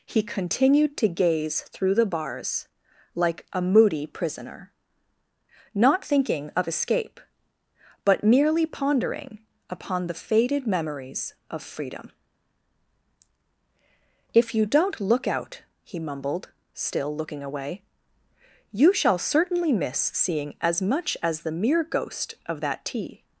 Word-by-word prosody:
He 220 - 0
continued 265 - +2
to 220 - +3
gaze 165 -4 0
through 190 0 -1
the 230 +1 +5
bars 160 -8 -4 0.5
like 170 -1 -1
a 185 - -1
moody 185 -5 +5
prisoner, - - -7 1.0
not 260 - +4
thinking 260 - 0
of 180 0 0
escape, 445 - -1 0.8
but 195 0 +4
merely 295 +9 +5
pondering 275 -8 -2 0.3
upon 180 0 -4
the 175 - -4
faded 245 - +1
memories 150 - -3 0.2
of - - -6
freedom. - - -9 2.2
"If 230 0 +4
you 220 -1 +3
don't 305 - +2
look 225 +6 +1
out," - - -4 0.2
he 175 - -9
mumbled, 145 +1 -5 0.2
still 145 +2 -3
looking 150 -2 -6
away, 140 +6 -7 0.9
"you 290 - +6
shall 195 - +3
certainly 340 - +1
miss 170 - +1
seeing 150 -5 0
as 170 +2 +1
much 270 - 0
as 165 -2 -1
the 160 - -4
mere 240 - +1
ghost 320 - -4
of - - -4
that - - -3
tea." - - -6
195 Hz, 125 wpm, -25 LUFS, 165-270 Hz, 2.2 s, you